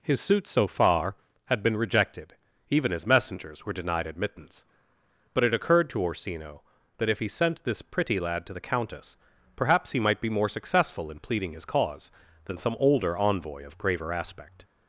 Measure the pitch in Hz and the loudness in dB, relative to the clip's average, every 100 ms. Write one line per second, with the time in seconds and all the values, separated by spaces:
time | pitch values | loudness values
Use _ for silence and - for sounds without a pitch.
0 | - 135 - 202 - - 101 - 104 85 | 0 -2 2 2 4 2 2 4 4 6
1 | 85 - _ _ _ 120 107 107 113 113 | 0 -6 _ _ _ 0 2 0 2 2
2 | 98 - - - _ _ _ 147 127 85 | 2 -4 -16 -20 _ _ _ 0 0 -2
3 | 101 127 - 85 78 76 - 90 87 85 | 4 4 4 -10 -10 -12 -8 -4 -2 -2
4 | 80 80 101 - 76 - _ _ _ _ | -4 -4 -6 -6 -20 -20 _ _ _ _
5 | _ _ _ 135 120 110 - 170 156 113 | _ _ _ 0 2 0 4 4 4 0
6 | 87 82 - 82 76 73 _ _ _ - | -2 -2 -8 -8 -10 -16 _ _ _ -2
7 | 110 107 107 - 165 165 - 107 - - | 0 0 -2 0 0 0 -4 -6 -4 -4
8 | - 101 85 85 - 90 - 127 117 76 | 0 0 0 -4 -6 -12 -2 -2 -2 -8
9 | - - _ _ _ - 123 180 - 131 | -14 -18 _ _ _ -4 2 2 2 0
10 | 107 107 113 107 104 - - 185 165 - | 2 0 0 0 0 -2 0 2 2 -4
11 | 78 78 - 113 92 78 - 147 95 73 | -8 -10 -4 -2 -2 -8 -2 0 0 -4
12 | - - - _ - 90 117 113 135 143 | -16 -20 -20 _ -10 -4 -4 2 4 4
13 | 90 87 104 98 76 71 71 - 98 87 | 2 2 2 2 -2 -10 -14 -4 -2 -2
14 | 80 87 82 - 73 - - _ | -2 -4 -6 -12 -20 -20 -20 _